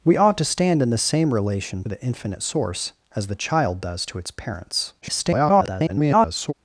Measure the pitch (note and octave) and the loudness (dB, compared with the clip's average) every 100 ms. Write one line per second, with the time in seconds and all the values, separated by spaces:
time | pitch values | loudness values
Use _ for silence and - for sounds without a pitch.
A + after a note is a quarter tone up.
0 | E3 F3 G#3 G3+ D#3 - F3+ D#3+ B2 A2+ | 4 6 4 4 -2 0 2 4 2 2
1 | - D3+ D#3+ A#2 G2+ G2+ - F#2+ G2 G2 | 0 0 2 2 0 -2 -4 -8 -6 -6
2 | B2+ A#2 G#2 G2 - D#3+ G2+ F2 - _ | -6 -4 -6 -8 -4 -4 -4 -4 -10 _
3 | _ - G2 G2+ - D#3+ A#2 F#2 F2+ F2 | _ -6 -6 -6 -2 0 0 -2 -6 -8
4 | - F#2+ - - - F2 - - - _ | -8 -8 -10 -10 -10 -10 -6 -6 -6 _
5 | - - - C#3+ D3+ G3 - F#2+ D#3+ G2 | -10 -4 0 2 6 4 4 -2 0 2
6 | D3 G#3 A3+ - - - | 4 4 2 -2 -6 -8